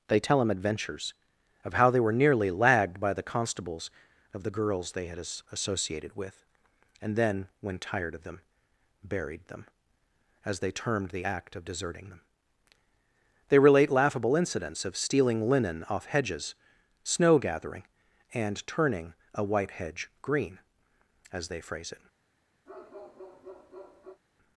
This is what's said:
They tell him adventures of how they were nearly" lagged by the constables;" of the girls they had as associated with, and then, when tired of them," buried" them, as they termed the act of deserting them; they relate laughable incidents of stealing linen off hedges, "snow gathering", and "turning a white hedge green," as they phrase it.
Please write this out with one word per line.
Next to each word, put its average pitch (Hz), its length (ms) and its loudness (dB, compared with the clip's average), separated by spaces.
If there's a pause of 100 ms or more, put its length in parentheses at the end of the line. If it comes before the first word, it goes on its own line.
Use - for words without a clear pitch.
They 107 120 4
tell 139 220 2
him 113 100 2
adventures 95 600 -4 (500)
of 92 100 -8
how 123 160 8
they 123 100 4
were 110 120 4
nearly" 120 380 4
lagged 98 500 4
by 101 140 0
the 92 80 -4
constables;" 85 680 -6 (440)
of 101 80 -10
the 110 80 -4
girls 101 420 -2
they 90 140 -6
had 85 120 -10
as - 240 -10 (100)
associated 80 640 -6
with, 95 280 -12 (560)
and 107 160 -4
then, 101 320 0 (120)
when 95 180 -6
tired 87 360 -6
of 82 100 -16
them," 85 180 -14 (640)
buried" 85 440 -8
them, - 200 -16 (800)
as 104 140 -4
they 95 120 -2
termed 98 400 -4
the 90 140 -8
act 95 340 -6
of 87 80 -12
deserting 87 460 -10
them; 92 120 -20 (1300)
they 139 100 10
relate 139 300 8
laughable 131 460 2
incidents 87 500 -4
of 95 100 -6
stealing 120 540 2
linen 90 340 0
off 98 220 -6
hedges, 104 500 -4 (460)
"snow 165 360 4
gathering", 85 460 -4 (500)
and 104 320 -4
"turning 95 480 -2 (200)
a 107 100 -2
white 101 280 0
hedge 82 380 -10 (120)
green," 117 380 -4 (720)
as 87 160 -8
they 85 120 -8
phrase 82 320 -12
it. - 100 -18 (2500)